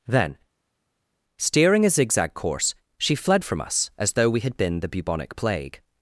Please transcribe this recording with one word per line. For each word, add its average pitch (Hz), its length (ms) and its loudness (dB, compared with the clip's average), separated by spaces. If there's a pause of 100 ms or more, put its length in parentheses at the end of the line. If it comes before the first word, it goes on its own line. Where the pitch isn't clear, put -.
Then, 107 300 0 (1000)
steering 196 480 4
a 196 40 4
zigzag 113 440 0
course, - 420 -4 (220)
she - 180 0
fled 190 280 2
from 78 180 -4
us - 360 -4
as - 160 -2
though 117 160 4
we 113 120 2
had 123 160 -4
been 87 220 0
the 85 80 -4
bubonic 82 480 -4
plague. 82 460 -4 (200)